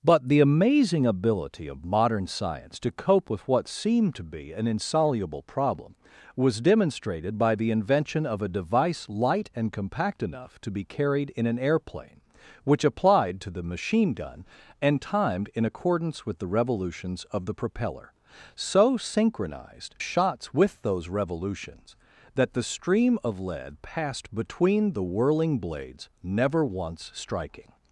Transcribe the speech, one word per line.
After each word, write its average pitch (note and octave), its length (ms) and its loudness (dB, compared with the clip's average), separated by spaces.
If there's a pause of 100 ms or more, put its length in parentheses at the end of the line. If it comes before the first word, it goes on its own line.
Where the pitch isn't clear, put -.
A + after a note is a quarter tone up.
But D3+ 260 6
the D3 100 6
amazing E3 640 6
ability F#2 600 0
of C#2 180 -10
modern G#2+ 400 2
science E2 540 -8
to A#2+ 120 -2
cope - 380 2
with - 180 -4
what B2+ 200 2
seemed A3 480 0
to G2 80 -10
be D#2 280 -12
an G2+ 140 -4
insoluble A2 760 0
problem C3 520 -4 (400)
was B2+ 240 2
demonstrated A#2+ 800 0
by A2+ 160 4
the A2+ 160 0
invention C3+ 560 0
of A2 160 -4
a G#2 80 -2
device G#2 580 0
light B2+ 480 -2
and A2+ 160 -2
compact B2+ 520 -4
enough B2+ 380 -10
to - 100 -8
be G2 120 -6
carried C#3+ 480 -2
in A#2 140 -2
an A#2 140 0
airplane, - 600 -4 (440)
which C#3+ 200 2
applied C#3+ 580 4
to G2 100 -8
the F2 100 -6
machine A#2+ 540 0
gun D2 280 -10 (380)
and C#3+ 220 2
timed A2 500 0
in A2+ 120 2
accordance E3 600 -2
with G#2 140 -6
the F#2+ 100 -6
revolutions F#2 760 -2
of F#2 220 -6
the G#2 80 -4
propeller - 600 -6 (400)
so A#3+ 420 4
synchronized - 1040 -4
shots - 540 -2
with F#3+ 300 2
those F2+ 260 -2
revolutions F#2 880 -6 (380)
that - 180 2
the B2 100 -2
stream A#3 600 2
of G2 180 -4
lead D2+ 400 -8
passed - 540 -8
between F#3+ 580 0
the G#2 100 -4
whirling C#3 560 0
blades C#2+ 520 -10 (120)
never B2+ 400 0
once F2+ 520 -6
striking. - 580 -10 (180)